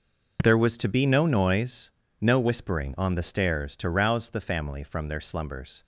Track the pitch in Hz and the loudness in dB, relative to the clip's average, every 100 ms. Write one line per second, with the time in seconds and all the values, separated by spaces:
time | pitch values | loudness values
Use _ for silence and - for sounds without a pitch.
0 | _ _ _ - 113 113 117 117 107 95 | _ _ _ 0 4 6 4 0 -2 0
1 | 139 131 165 120 92 95 123 - - _ | 4 2 4 2 4 2 0 -8 -12 _
2 | _ _ 110 131 120 117 - 85 69 69 | _ _ 2 4 2 0 -2 -4 -4 -2
3 | 95 87 - - 92 78 73 - 87 87 | 0 0 -2 0 0 0 -4 -6 -2 0
4 | 107 117 - 110 - 85 73 69 71 85 | 2 0 -2 -6 -4 -4 -4 -6 -6 -6
5 | 76 76 - 85 76 69 65 - | -4 -6 -6 -6 -6 -8 -12 -16